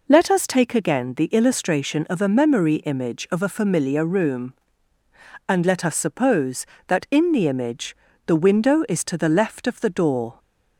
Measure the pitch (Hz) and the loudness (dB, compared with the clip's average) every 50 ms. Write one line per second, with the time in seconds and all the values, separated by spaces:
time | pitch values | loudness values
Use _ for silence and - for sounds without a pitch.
0 | _ - 269 320 349 - 392 370 - - - 254 247 - - 233 185 - 151 131 | _ 6 4 4 6 4 0 0 0 0 0 0 0 2 0 -2 0 0 -2 0
1 | 123 127 123 - 160 165 - 220 226 262 247 - - - 160 139 139 - - 156 | -2 -4 -2 -2 -2 0 2 2 2 2 0 0 -2 -2 -2 -2 -2 -2 -4 -4
2 | 165 - 180 170 202 196 202 254 302 311 285 208 170 156 151 156 - 151 139 131 | -4 -4 -4 -2 0 0 2 2 4 4 4 2 2 2 0 0 -2 -4 -4 -4
3 | 127 120 113 - - _ 185 160 196 190 - - 214 202 185 160 139 135 139 151 | -4 -6 -6 -8 -8 _ -4 -4 -4 -4 -4 -2 -2 0 0 0 0 0 -2 -2
4 | 160 165 185 202 175 147 131 123 123 131 _ _ _ _ _ _ _ _ _ _ | -2 0 0 0 0 0 -2 -4 -8 -10 _ _ _ _ _ _ _ _ _ _
5 | _ _ _ _ - - - - _ - 190 180 170 185 185 175 - 165 - - | _ _ _ _ -20 -20 -20 -12 _ -2 0 2 2 2 0 0 -2 -4 -4 -4
6 | - 160 _ - 240 269 233 160 135 131 127 - - _ - - _ - 180 190 | -6 -6 _ 0 0 2 2 2 0 -2 -6 -10 -12 _ -20 -20 _ -2 -2 -2
7 | - _ 277 294 339 359 320 247 180 147 131 127 123 120 120 - - - - _ | -2 _ 2 2 2 2 2 2 0 0 0 -2 -4 -6 -6 -8 -12 -14 -14 _
8 | _ _ _ _ _ - 170 156 160 196 202 214 220 262 285 320 311 - 175 - | _ _ _ _ _ 0 0 4 4 4 4 4 4 4 2 2 0 -2 -4 -4
9 | - - 175 156 170 160 156 190 220 - - - - 247 - - - 214 175 - | -4 -6 -4 -2 0 2 2 2 2 0 -4 -6 -6 -6 -4 -2 -6 -4 -2 0
10 | 175 151 131 123 117 113 - _ _ _ _ _ _ _ _ | 0 0 0 -2 -4 -8 -12 _ _ _ _ _ _ _ _